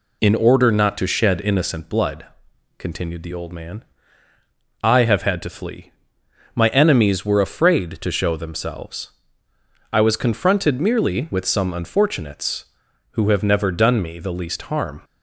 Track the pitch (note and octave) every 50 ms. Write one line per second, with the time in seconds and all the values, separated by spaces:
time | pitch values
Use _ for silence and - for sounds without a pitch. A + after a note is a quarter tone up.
0 | _ _ _ _ - G2+ G#2 G#2+ A2+ A#2 C3 B2+ B2 A#2 G#2+ G#2 G#2 G2+ - -
1 | G2 F2+ - - A#2 G2+ F#2 E2+ E2+ G#2 G2+ F#2+ E2+ - - E2 D#2 _ G#2+ A2
2 | G2 D2 D2 D2+ - - _ _ _ _ _ _ _ _ _ _ - F2+ D#2+ -
3 | F2+ E2 E2+ E2+ E2 E2+ E2+ F2 F2 E2+ F2 E2+ E2 E2 F#2 A2 - _ _ _
4 | _ _ _ _ _ _ _ _ _ _ _ _ _ _ _ _ - A2+ A#2+ C3
5 | A#2 A2+ G#2+ F#2+ - G2+ F#2 F2 - E2+ - - F2+ E2+ F2 F2 - _ _ _
6 | _ _ _ _ _ _ _ _ _ _ _ A#2+ A2+ A2 - C3+ D#3 E3 C#3+ A#2+
7 | A2 G2+ G2 F#2 - G#2 G2+ G2+ G2 - - - D#3 F3+ F3+ B2+ F2+ E2 D#2+ -
8 | - F#2 E2 - G2 E2+ E2 D#2+ E2+ D#2+ D#2+ - - E2 D2+ D#2+ E2 - - -
9 | - - _ _ _ _ _ _ _ _ _ _ _ _ _ _ _ _ - A2
10 | A2 A2 - - - A#2+ A2 - - F3+ G3+ G3 - D#3 B2+ B2 D#3+ G#3+ B3 A#3+
11 | E3+ G2+ F2+ G2 D3+ D#3+ - F#2 - - - G#2 F#2+ F#2 F2 F2 E2+ - - -
12 | G#2+ - - - D#2+ D2 C#2+ _ - - - - - _ _ _ _ _ _ _
13 | _ _ _ A2+ G#2 G#2 G#2 F#2+ G#2 G2+ G#2 G2+ G#2 F#2+ F2 E2+ A2+ A#2+ B2 A2+
14 | F2 E2 E2 E2+ E2 F#2+ F2 F2+ F2 E2 - - - - D3+ D#3 G#2+ D#2 C#2+ D2+
15 | - _ _ _